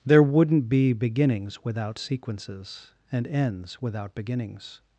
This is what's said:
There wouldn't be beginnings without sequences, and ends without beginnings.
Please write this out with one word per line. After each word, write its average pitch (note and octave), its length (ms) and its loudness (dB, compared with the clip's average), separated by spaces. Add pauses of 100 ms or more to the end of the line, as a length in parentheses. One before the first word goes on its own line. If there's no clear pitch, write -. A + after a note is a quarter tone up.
There D3+ 200 8
wouldn't D3+ 440 4
be C3 260 4
beginnings A2+ 680 -2
without A2 360 -6
sequences, G2+ 920 -10 (200)
and B2 160 -4
ends A2+ 540 -4
without G#2 340 -6
beginnings. A2 640 -8 (200)